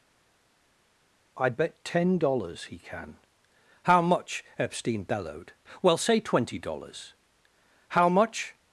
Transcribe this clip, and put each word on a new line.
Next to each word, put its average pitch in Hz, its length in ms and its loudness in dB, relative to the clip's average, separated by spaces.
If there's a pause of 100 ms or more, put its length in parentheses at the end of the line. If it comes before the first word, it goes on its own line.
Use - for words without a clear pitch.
(1400)
"I 127 120 2
bet 156 340 -4
ten 180 340 2
dollars 131 480 -2
he 87 140 -16
can." - 380 -14 (720)
"How 180 140 6
much?" - 440 0 (120)
Epstein 113 460 -4
bellowed. 87 480 -8 (320)
"Well 170 140 4
say 226 240 2
twenty 117 380 -2
dollars." 73 540 -10 (760)
"How 175 200 4
much?" 208 460 2 (180)